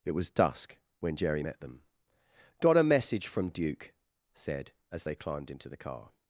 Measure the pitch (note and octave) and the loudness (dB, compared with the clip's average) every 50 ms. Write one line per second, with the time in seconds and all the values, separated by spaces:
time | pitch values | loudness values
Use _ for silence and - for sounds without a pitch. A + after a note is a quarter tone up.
0 | _ F2+ D2+ D#2+ F2 - _ - F#2 D2 C2 - - - - _ _ _ _ _ | _ -2 -2 -2 -2 -2 _ 4 4 4 2 -4 -12 -12 -14 _ _ _ _ _
1 | - E2+ D#2 D2+ - D#2+ D2+ D2+ D2 D#2 - _ D2 C2 B1+ C2 _ _ _ _ | -6 -4 -2 -2 0 0 0 0 -2 -4 -8 _ -14 -16 -16 -18 _ _ _ _
2 | _ _ _ _ _ _ _ - - - _ _ - E3 E3 E3+ D#3+ D3+ D3+ C3+ | _ _ _ _ _ _ _ -20 -20 -20 _ _ 4 6 8 8 8 6 6 4
3 | - - A#2+ G2+ - - - - F#2 F2+ - F2+ E2+ D#2 C#2+ _ - - _ _ | 4 0 -2 -2 -4 -4 -2 -2 -2 -2 -2 0 0 0 -2 _ -12 -20 _ _
4 | _ _ _ _ _ _ _ - - - D2 C#2 B1+ - _ _ _ _ F2 E2+ | _ _ _ _ _ _ _ -10 -6 -6 -6 -6 -8 -12 _ _ _ _ -12 -8
5 | - D2+ D2+ _ - E2 D2 D2 C#2 C2 C#2+ C2+ - - - - - C#2+ C2 A#1 | -6 -6 -8 _ -6 -6 -6 -6 -8 -10 -12 -14 -12 -14 -14 -12 -10 -10 -10 -10
6 | A1 - _ _ _ | -14 -18 _ _ _